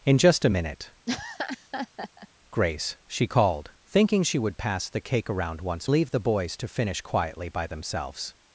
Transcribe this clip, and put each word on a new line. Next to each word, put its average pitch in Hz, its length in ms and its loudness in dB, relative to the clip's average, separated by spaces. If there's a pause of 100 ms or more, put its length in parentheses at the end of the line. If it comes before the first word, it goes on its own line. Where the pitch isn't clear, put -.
"In 135 140 6
just 170 260 6
a 135 60 4
minute, 85 440 -2 (1600)
Grace," 82 560 -2
she - 200 -2
called, 87 440 2 (160)
thinking 202 360 4
she - 140 -2
would 110 220 -2
pass 101 320 -4
the 110 100 -2
cake - 260 -2
around 87 360 -4
once 87 280 -4
leave 151 200 2
the 123 100 0
boys 95 380 0
to - 100 -6
finish 104 320 -2
quietly 87 480 -2
by 85 180 -4
themselves. 76 680 -8 (200)